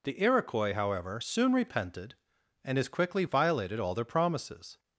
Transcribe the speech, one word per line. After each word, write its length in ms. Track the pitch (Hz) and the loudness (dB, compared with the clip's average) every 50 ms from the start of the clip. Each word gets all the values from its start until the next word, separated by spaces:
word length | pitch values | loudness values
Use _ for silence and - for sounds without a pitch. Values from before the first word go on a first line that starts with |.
| - | -6
The 180 | 139 123 147 | -6 -2 2
Iroquois, 520 | 190 233 262 240 - - - 110 104 101 98 | 2 4 4 2 2 0 0 0 0 0 0
however, 480 | 104 101 101 101 90 87 92 101 117 | 0 0 0 0 -2 -4 -6 -8 -8
soon 340 | - - - 226 247 262 | -8 -4 0 2 4 4
repented 640 | 254 254 226 - - 120 95 90 - 90 90 120 - _ _ _ _ _ _ _ _ _ | 4 2 2 0 -2 -2 -2 -2 -8 -10 -12 -12 -16 _ _ _ _ _ _ _ _ _
and 140 | _ 135 131 135 | _ 0 0 0
as 100 | 127 - | 0 0
quickly 360 | - - 180 175 - 196 | 0 -2 -2 0 0 -2
violated 580 | 185 - - 131 156 170 165 123 98 87 104 113 | -2 2 2 2 4 4 2 0 -2 -4 -4 -2
all 160 | 101 90 92 | -2 -2 0
their 100 | 110 117 | -2 -4
promises. 720 | - - 165 170 175 165 - - - - - - - - _ _ _ _ | 0 0 2 2 2 0 -4 -6 -10 -14 -16 -16 -20 -20 _ _ _ _